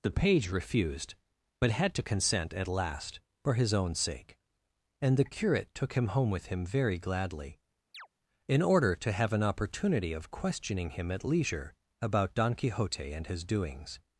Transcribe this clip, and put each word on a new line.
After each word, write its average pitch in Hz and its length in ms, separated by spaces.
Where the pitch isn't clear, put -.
The 104 80
page 165 380
refused, 87 640
but 123 100
had 151 240
to - 100
consent 95 520
at 90 160
last 90 500
for 127 120
his 113 180
own 92 200
sake; - 440
and 131 160
the 139 80
curate - 480
took - 180
him 123 160
home 117 220
with 92 160
him 90 200
very 113 320
gladly, 85 600
in 139 160
order 120 320
to 113 180
have 104 200
an 104 100
opportunity 104 680
of 80 180
questioning 92 600
him 87 200
at 95 140
leisure 131 480
about 104 340
Don 117 200
Quixote 95 560
and 80 160
his 85 160
doings. 85 560